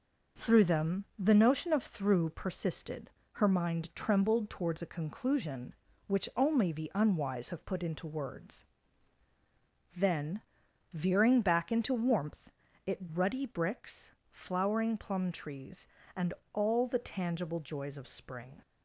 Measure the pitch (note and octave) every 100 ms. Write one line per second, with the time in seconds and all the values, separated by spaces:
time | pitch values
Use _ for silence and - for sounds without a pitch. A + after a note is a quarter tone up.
0 | _ _ _ - - A3+ F3 D#3+ D#3+ F#3
1 | - - F#3+ G#3 A3+ C#4 E4+ D4+ - -
2 | G3 F#3 D#3+ - F#3 - F#3 - - -
3 | - _ _ - G3+ F#3 E3+ E3 D#3+ -
4 | - G3 G3 A#3 G#3+ - E3+ D#3+ - -
5 | D#3 - B3+ C#4 D#3+ C3 B2 - _ _
6 | - G3 - - C#4 D4+ F#3 D3+ D#3 G3
7 | A3 E3+ C#3 B2 B2 E3 - F3+ E3+ D#3
8 | D#3+ D#3 C3+ - - - - _ _ _
9 | _ _ _ _ _ _ _ _ _ F3+
10 | F#3+ D#3+ D3 G3+ _ _ _ _ _ D#3+
11 | F3+ F#3 A3+ B3+ F#3+ E3+ - A#3 A3+ B3
12 | A#3+ G#3 D3 - - _ _ _ - -
13 | F3 D#3+ F#3 B3+ C4+ - E3 B3 - -
14 | - _ _ - - F3+ G3+ A3 A3+ A3
15 | - F#3+ F#3 E3 D#3 C#3 C3 - - _
16 | - - F3+ - _ - G#3 A#3 B3 A#3+
17 | - - F3 E3+ E3+ E3+ D3 D3 C#3+ C#3+
18 | C3 - - B2+ B2 C#3 _ _